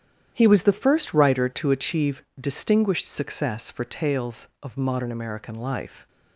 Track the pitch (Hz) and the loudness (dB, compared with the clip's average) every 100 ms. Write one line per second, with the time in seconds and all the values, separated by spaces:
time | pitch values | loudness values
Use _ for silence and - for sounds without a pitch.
0 | _ _ _ - 226 202 - - 262 311 | _ _ _ 4 6 6 4 2 2 0
1 | - 151 139 127 127 - 143 135 - 165 | 2 4 4 4 0 0 0 0 0 0
2 | 143 135 _ - 139 - - 214 208 175 | -2 -2 _ -8 -8 -6 2 2 4 -2
3 | - - - - 135 110 - - 123 - | -4 -6 -6 -4 -4 -4 -10 -8 -8 -2
4 | 151 135 120 117 - _ 127 135 131 127 | 0 0 -4 -8 -18 _ -12 -4 -2 -2
5 | 123 117 117 107 - 113 127 120 65 - | -4 -6 -6 -8 -8 -8 -6 -6 -8 -16
6 | _ _ _ | _ _ _